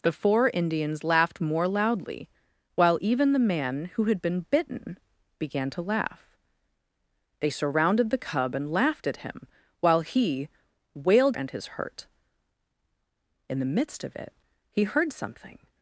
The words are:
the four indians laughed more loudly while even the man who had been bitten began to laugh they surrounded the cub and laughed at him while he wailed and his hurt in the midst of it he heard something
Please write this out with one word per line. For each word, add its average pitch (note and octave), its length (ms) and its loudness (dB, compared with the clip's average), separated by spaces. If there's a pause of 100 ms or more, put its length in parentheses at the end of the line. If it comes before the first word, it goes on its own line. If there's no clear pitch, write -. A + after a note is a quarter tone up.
the E3 80 2
four A3 380 2
indians D#3 540 -2
laughed E3 360 2
more D#3+ 280 0
loudly G#3 640 -2 (460)
while F3 260 6
even B3 320 2
the C#4 60 2
man D#3+ 540 0
who A3 120 0
had G#3 160 0
been F3 280 -2
bitten - 480 -2 (400)
began C#3 340 -4
to - 100 -6
laugh - 560 -6 (1000)
they D3+ 100 0
surrounded D#3+ 600 2
the B3+ 80 0
cub C3 380 -2
and D3 160 -4
laughed A#3 360 -2
at C3+ 100 -4
him - 300 -12 (320)
while E3 220 4
he D#3 480 -2 (440)
wailed G#3+ 440 2
and C3+ 180 -4
his - 180 -10
hurt - 380 -10 (1400)
in C3 120 -2
the C3 60 -2
midst F3 380 -2
of C#3 120 -10
it - 180 -12 (360)
he G#3 140 0
heard D4+ 280 0
something - 460 -14 (240)